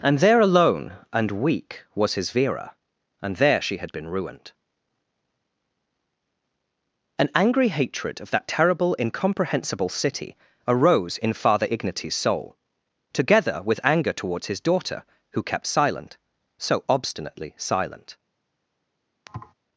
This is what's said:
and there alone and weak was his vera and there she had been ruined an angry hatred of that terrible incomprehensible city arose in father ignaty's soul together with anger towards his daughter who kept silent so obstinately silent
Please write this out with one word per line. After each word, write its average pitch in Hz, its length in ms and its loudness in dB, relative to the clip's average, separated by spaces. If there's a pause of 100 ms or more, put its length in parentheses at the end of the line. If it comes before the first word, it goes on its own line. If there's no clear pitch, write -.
and 143 140 4
there 214 220 6
alone 165 540 4 (200)
and 113 160 0
weak 107 540 -4 (100)
was 104 220 0
his 95 160 -4
vera 120 420 -2 (480)
and 98 140 -4
there 120 260 4
she - 160 -6
had 82 140 -10
been 78 160 -10
ruined 92 440 -8 (2750)
an 147 160 2
angry 233 320 4
hatred 139 520 -4
of 104 120 -10
that - 160 -2
terrible 175 520 0
incomprehensible 123 920 -2
city - 460 -4 (320)
arose 123 520 2
in 113 140 0
father 107 340 2
ignaty's 95 480 -4
soul - 400 -2 (580)
together 143 500 2
with 107 200 0
anger 139 300 2
towards - 340 -6
his 101 120 -6
daughter - 440 -2 (300)
who 107 100 -4
kept - 240 -4
silent 110 500 -2 (420)
so - 300 -2
obstinately 82 720 -4
silent - 580 -4 (1600)